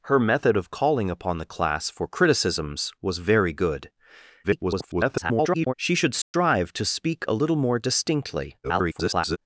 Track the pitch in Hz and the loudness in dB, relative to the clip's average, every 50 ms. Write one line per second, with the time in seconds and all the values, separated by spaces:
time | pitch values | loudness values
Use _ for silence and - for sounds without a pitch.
0 | _ - 139 135 117 110 117 143 - 127 104 101 87 - - - 139 147 156 127 | _ 2 2 4 4 4 2 4 4 4 2 2 0 -2 -4 0 0 2 2 2
1 | 104 92 87 - - 92 87 82 80 _ - - 87 78 76 78 - - - - | 0 -2 -4 -4 -4 -4 -4 -4 -6 _ -4 -2 0 0 0 -2 -4 -8 -6 -6
2 | 85 - - - 180 160 135 - - 95 80 85 78 73 73 71 - - - _ | -8 -6 0 2 4 4 4 4 2 -2 -2 -2 -6 -6 -6 -8 -8 -8 -10 _
3 | - 95 87 87 85 92 107 110 95 87 76 76 92 85 73 67 - - _ _ | -6 -4 -4 -2 2 4 4 4 4 2 0 0 -2 -2 -2 -4 -8 -18 _ _
4 | _ _ - - - - - _ _ - - - 196 185 185 185 - _ - 87 | _ _ -20 -20 -20 -20 -20 _ _ -2 0 0 0 -2 -2 -2 -4 _ -2 0
5 | 110 139 - - - 80 113 - 156 160 180 165 156 127 127 - - - 175 - | 0 0 0 -2 -2 0 0 2 2 2 2 0 0 -2 -2 -4 -2 -2 0 2
6 | - 143 117 - - _ - 170 180 165 135 98 87 - _ - 110 - - - | 0 0 -2 -4 -8 _ -2 0 2 4 2 2 0 -2 _ -6 -4 -4 -4 -4
7 | - 165 160 _ - - 110 110 143 160 165 151 135 120 123 120 - 131 - - | -4 -4 -4 _ -4 -4 0 0 0 0 2 0 2 0 0 0 -2 -2 -2 -2
8 | - - 160 147 - - - 78 69 71 - _ - - 82 95 90 82 - - | 0 0 -2 -2 -2 -4 -6 -6 -6 -6 -12 _ -6 -4 0 0 0 0 -2 -2
9 | 85 87 - 90 80 80 82 - _ | -4 0 0 0 -2 -2 -4 -6 _